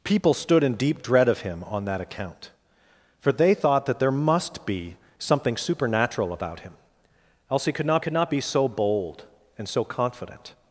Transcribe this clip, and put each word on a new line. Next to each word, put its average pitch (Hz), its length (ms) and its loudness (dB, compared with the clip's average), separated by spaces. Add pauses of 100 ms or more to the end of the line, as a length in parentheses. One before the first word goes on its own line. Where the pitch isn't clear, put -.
People 190 300 4
stood 165 300 4
in 131 120 2
deep 135 260 -2
dread 127 260 6
of 113 140 0
him 87 260 -8
on 101 180 -6
that 98 160 -4
account; - 500 -12 (680)
for 143 120 0
they 160 220 4
thought 139 320 2
that 131 140 -2
there 135 120 2
must 151 540 -2
be 87 320 -6 (220)
something 135 360 0
supernatural 113 800 0
about 85 280 -8
him, 85 120 -18 (760)
else 135 160 0
he 156 60 0
could 147 140 -6
not 156 180 0
could 160 140 -4
not 165 180 0
be 143 120 0
so 135 260 0
bold 104 580 -2 (320)
and 104 120 -10
so 117 160 -2
confident. - 720 -6 (160)